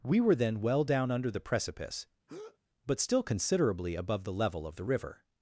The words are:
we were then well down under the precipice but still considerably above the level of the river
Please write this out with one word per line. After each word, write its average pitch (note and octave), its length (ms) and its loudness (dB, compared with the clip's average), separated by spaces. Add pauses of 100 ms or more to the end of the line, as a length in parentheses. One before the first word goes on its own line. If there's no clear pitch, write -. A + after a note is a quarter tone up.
we D3 160 4
were A3+ 160 6
then A2+ 260 0
well B2+ 220 2
down C3 280 2
under B2 180 0
the G2+ 100 -4
precipice - 680 -4 (800)
but C3+ 160 -2
still B3 200 2
considerably G2 760 0
above F#2+ 280 -2
the G2+ 80 -6
level F#2 340 -2
of D#2+ 100 -8
the F2 80 -8
river - 400 -4 (180)